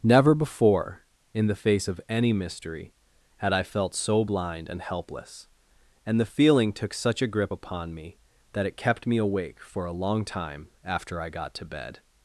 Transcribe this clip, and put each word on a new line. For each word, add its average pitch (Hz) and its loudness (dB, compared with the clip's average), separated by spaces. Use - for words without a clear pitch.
Never 135 8
before, 110 2
in 110 0
the 104 0
face 101 2
of 87 -6
any 117 2
mystery, 87 -6
had 101 0
I 95 2
felt 95 -2
so 110 2
blind 87 -4
and 90 -8
helpless, - -10
and 113 0
the 113 2
feeling 135 4
took - -6
such - -2
a 127 0
grip 101 -2
upon 85 -8
me 80 -14
that 98 -2
it - -8
kept - -2
me 120 2
awake 98 -2
for 92 -6
a 87 -6
long 101 0
time 78 -8
after 87 -6
I 82 -8
got 78 -10
to - -12
bed. 76 -12